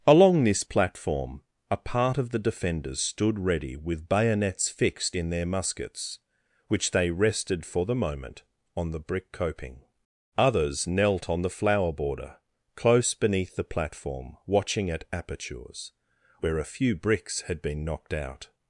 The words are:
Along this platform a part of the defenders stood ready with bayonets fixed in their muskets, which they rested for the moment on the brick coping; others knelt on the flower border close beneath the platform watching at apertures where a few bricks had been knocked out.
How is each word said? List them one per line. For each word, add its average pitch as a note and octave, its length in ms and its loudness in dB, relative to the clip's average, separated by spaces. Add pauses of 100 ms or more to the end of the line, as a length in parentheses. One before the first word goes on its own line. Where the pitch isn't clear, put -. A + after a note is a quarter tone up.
Along E3 380 8
this G2+ 180 4
platform C#2 800 -2 (260)
a G#2 60 0
part B2+ 420 0
of B2 120 -2
the A#2+ 100 -2
defenders E2+ 640 -2
stood G#2+ 360 0
ready D#2+ 380 -2
with D#2+ 320 -6
bayonets G#2 640 0
fixed - 480 -2
in E2+ 160 -2
their E2+ 140 0
muskets, - 760 -6 (480)
which - 240 0
they F2+ 180 2
rested F#2 560 0
for F2+ 200 -2
the A#2+ 100 -2
moment D2 480 -4 (320)
on E2+ 160 -2
the D#2+ 80 -4
brick - 320 -4
coping; C2+ 540 -6 (520)
others F2+ 480 2
knelt F#2+ 440 2
on F2 140 0
the F#2 120 -2
flower G2+ 380 2
border C#2 460 -6 (360)
close A#2+ 380 4
beneath G2 420 0
the F#2 80 -4
platform C2+ 720 -6 (100)
watching G2 440 0
at D#2+ 240 -6
apertures - 800 -12 (480)
where D#2+ 160 0
a D2 80 -2
few B2+ 280 0
bricks - 500 -2
had E2+ 180 -6
been D2+ 240 -4
knocked D2+ 280 -6
out. C#2 360 -8 (200)